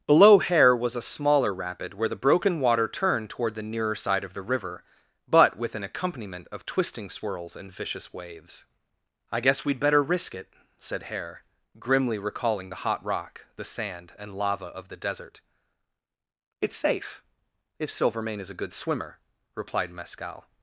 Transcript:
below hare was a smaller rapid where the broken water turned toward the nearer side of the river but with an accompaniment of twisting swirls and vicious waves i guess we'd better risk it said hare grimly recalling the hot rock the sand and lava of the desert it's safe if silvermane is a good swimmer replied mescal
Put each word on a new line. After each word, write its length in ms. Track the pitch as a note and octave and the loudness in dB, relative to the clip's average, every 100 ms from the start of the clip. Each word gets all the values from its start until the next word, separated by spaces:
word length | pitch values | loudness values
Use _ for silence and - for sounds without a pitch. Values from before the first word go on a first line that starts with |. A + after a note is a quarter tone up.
| - | 6
below 320 | D3+ G3+ G3 | 10 10 10
hare 360 | - E3+ C3 | 6 8 8
was 200 | B2 A#2+ | 6 0
a 60 | A#2+ | -2
smaller 520 | - - D3 D3 A#2 | -6 -2 2 4 2
rapid 400 | F#2 F2+ F2+ F2+ | 0 -6 -6 -8
where 160 | G2+ A2 | -2 -2
the 60 | |
broken 440 | A2 C3+ F3 F#3+ E3+ | 2 2 4 2 2
water 280 | B2+ A#2 A2+ | 2 4 0
turned 420 | - F#3+ B2+ G#2+ | 0 0 0 -4
toward 260 | - A#2 | -4 -2
the 80 | G#2+ | -2
nearer 320 | G#2+ A2+ A2 | -6 -2 -2
side 280 | G#2 G#2 G2 | -2 0 -2
of 100 | F#2+ | -2
the 80 | F#2+ | -8
river 420 | G2 B2 F#2 F2+ _ _ _ _ _ | -2 -2 -2 -12 _ _ _ _ _
but 300 | D#3+ B2 - | 6 6 4
with 180 | A#2 | -6
an 80 | G#2+ | -6
accompaniment 640 | G2+ - F3+ C3 G#2 F2+ F2 | -8 -4 -6 -6 -10 -10 -12
of 140 | G#2 | -12
twisting 440 | - - F3 - G2 | -4 -2 -2 -6 -10
swirls 460 | - G#2+ F#2 E2+ | -6 -6 -6 -8
and 160 | E2+ G2 | -12 -14
vicious 400 | F#2 G#2 F#2+ - | -8 -8 -6 -10
waves 540 | F#2 F2 E2 D#2+ - - _ _ _ _ _ _ | -12 -12 -14 -14 -16 -16 _ _ _ _ _ _
i 100 | A#2+ | 2
guess 220 | B2 C#3 | 2 2
we'd 160 | C#3+ C3 | 0 0
better 240 | C#3+ D3 | 4 4
risk 300 | C#3 F3 - | 2 -2 -4
it 180 | F#2 F#2+ _ _ _ | -10 -12 _ _ _
said 240 | - G2 | -8 -8
hare 400 | - G#2+ E2+ F2 _ _ _ A#2+ | -6 -8 -8 -14 _ _ _ -14
grimly 400 | A2+ C3+ B2+ G#2+ | 0 2 2 -2
recalling 540 | G2+ - A#2+ G#2 F#2 | -4 -2 -2 -2 -4
the 140 | F2+ | -6
hot 200 | A#2 G#2+ | -4 -2
rock 420 | G2+ F#2+ F2 - - - | -2 -4 -6 -20 -20 -12
the 80 | |
sand 480 | G#2 - G#2+ F2 F2 - | -8 -6 -8 -8 -14 -14
and 200 | G#2 G2 | -12 -4
lava 300 | G2+ G2 F2+ | -2 -2 -6
of 200 | F#2 F#2 | -12 -12
the 100 | F2+ | -6
desert 440 | G2+ G2 E2 - _ _ _ _ _ _ _ _ _ _ _ _ | -6 -6 -12 -20 _ _ _ _ _ _ _ _ _ _ _ _
it's 160 | G#3 - | -4 -2
safe 440 | C#4 A#2+ - - _ _ _ _ _ _ | -2 -2 -6 -16 _ _ _ _ _ _
if 140 | D3+ | -8
silvermane 480 | - B2+ A2 A2 G#2 | 0 0 0 -6 -6
is 100 | F#2 | -8
a 100 | F2+ | -6
good 120 | F#2+ | -6
swimmer 480 | - - C#3 D#2+ - _ _ _ | -6 -4 -4 -6 -14 _ _ _
replied 380 | - - G#2 F2+ | -10 -4 -4 -4
mescal 540 | F2+ E2+ - F2+ E2 _ _ | -8 -12 -10 -10 -12 _ _